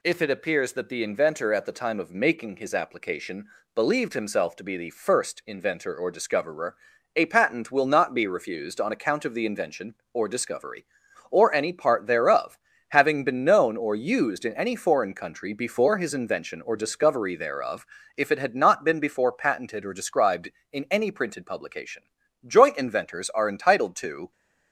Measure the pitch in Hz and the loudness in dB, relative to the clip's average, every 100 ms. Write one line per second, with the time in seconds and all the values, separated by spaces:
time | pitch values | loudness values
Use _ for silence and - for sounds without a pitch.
0 | 170 170 151 135 160 151 123 - 107 123 | -2 0 0 0 2 2 2 -4 -6 -4
1 | 107 101 151 151 110 101 - - 120 107 | -4 2 2 2 0 0 -2 -6 -4 -4
2 | 82 92 143 160 113 90 101 95 80 - | -6 0 0 0 -8 -12 -4 -4 -4 -10
3 | - 78 - 95 104 - _ - 120 247 | -8 -8 -8 -12 -12 -20 _ 0 2 2
4 | 226 131 107 107 87 - 95 92 85 - | 0 -4 -2 -2 -2 -4 -8 -6 -8 -6
5 | - 160 - - - 101 98 90 95 80 | 2 2 2 -10 -14 -4 -4 -4 -8 -4
6 | 90 82 - 98 82 78 87 - _ _ | -4 -4 0 0 0 -6 -8 -8 _ _
7 | _ 160 165 226 196 120 110 135 131 151 | _ 0 2 4 2 -2 -4 -2 4 4
8 | 151 123 104 87 - 82 73 - 104 107 | 4 0 -2 -4 -6 -8 -8 -6 -4 -2
9 | - 147 147 117 110 104 80 - 101 - | -2 -2 -4 -4 -4 -4 -8 -8 -14 -16
10 | _ 123 107 123 - 71 65 58 _ _ | _ -4 -4 -4 -6 -8 -10 -16 _ _
11 | _ - _ 170 220 151 156 - 135 117 | _ -20 _ 4 6 4 0 0 2 2
12 | 104 120 135 220 - _ _ _ _ 147 | 4 2 6 4 2 _ _ _ _ 4
13 | 143 151 139 127 135 208 127 113 113 107 | 4 2 -2 0 4 4 4 0 -2 -2
14 | 139 254 127 90 117 107 214 240 - 143 | -2 0 0 -2 -6 -4 -4 -2 2 2
15 | 101 95 87 78 110 107 120 - 131 208 | 0 -6 -12 -10 -10 -6 -6 2 2 4
16 | 170 139 113 92 78 87 117 110 107 - | -2 -4 -2 -4 -4 -10 -6 -4 -4 2
17 | 151 131 98 85 78 69 64 120 - - | 2 2 -4 -4 -6 -6 -6 -10 -14 -20
18 | - - 143 135 135 123 165 - 156 160 | -16 -6 -2 -2 -2 4 4 4 0 0
19 | 147 - 127 - 147 127 123 107 98 92 | -2 0 0 2 -2 -2 -6 -10 -10 -10
20 | - 139 104 87 90 _ _ 139 139 208 | -4 2 4 2 -6 _ _ -12 -2 -2
21 | 214 - 120 - 87 92 73 - - - | -2 -4 -6 -6 -12 -12 -10 -12 -12 -16
22 | _ _ _ _ 123 214 277 170 127 101 | _ _ _ _ 2 6 6 6 -2 -2
23 | 87 87 95 110 107 98 - 202 101 87 | -4 -10 -6 -2 -2 2 4 4 2 -4
24 | 82 71 - _ _ _ _ | -8 -8 -14 _ _ _ _